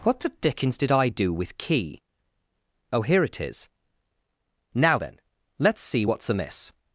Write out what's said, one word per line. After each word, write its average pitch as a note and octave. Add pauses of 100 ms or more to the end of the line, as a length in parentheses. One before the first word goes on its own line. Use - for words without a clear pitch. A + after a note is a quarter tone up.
What B3
the D#4+ (100)
dickens C3
did C3+
I C3
do G2
with F2
key? F#2+ (880)
Oh, A#2+
here E3+
it -
is. - (1040)
Now, D3
then, D2+ (400)
let's G3+
see A2
what's G#2+
amiss." F#2+ (200)